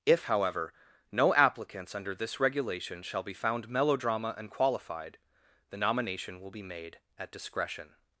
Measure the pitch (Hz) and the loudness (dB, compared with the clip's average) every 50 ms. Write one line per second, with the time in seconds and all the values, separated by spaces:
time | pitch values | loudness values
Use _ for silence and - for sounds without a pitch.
0 | _ 139 165 170 - - 113 101 98 92 87 87 82 80 _ _ - - _ _ | _ 6 4 4 4 0 2 2 2 2 0 -2 -6 -6 _ _ -20 -20 _ _
1 | _ _ - 110 135 180 - - 143 127 - - 104 - - 95 92 - - 101 | _ _ 2 4 4 6 8 6 6 6 4 -2 -12 -10 -8 -10 -8 -6 -8 -6
2 | 98 98 95 90 110 - - - 131 131 135 143 131 107 90 87 - - 92 87 | -4 -6 -4 -4 -6 -6 0 2 2 2 2 0 -2 -2 -4 -4 -6 -8 -10 -10
3 | 90 - - 98 92 101 95 - - 113 117 117 110 110 123 127 147 151 143 131 | -8 -4 -4 -4 -4 -4 -8 -2 0 0 0 0 -4 -2 2 2 4 4 4 2
4 | 127 120 113 110 113 113 - - 110 104 - - 131 135 123 - - - 85 80 | 2 0 0 0 -2 -4 -6 -6 -10 -12 0 2 2 4 4 0 -4 -6 -6 -6
5 | 80 80 - _ _ _ _ _ _ _ _ _ _ _ - 101 104 107 117 127 | -6 -10 -12 _ _ _ _ _ _ _ _ _ _ _ -4 0 2 2 2 2
6 | 120 101 92 92 - - 92 90 95 98 98 107 98 92 87 85 82 82 - - | 0 -2 -4 -6 -8 -10 -10 -10 -12 -12 -10 -10 -10 -10 -10 -10 -10 -12 -14 -16
7 | _ _ _ - 95 - - 95 - - - 95 87 - - - 78 73 _ _ | _ _ _ -12 -10 -10 -10 -12 -12 -6 -2 -2 -2 -2 -4 -10 -10 -14 _ _
8 | _ _ _ _ | _ _ _ _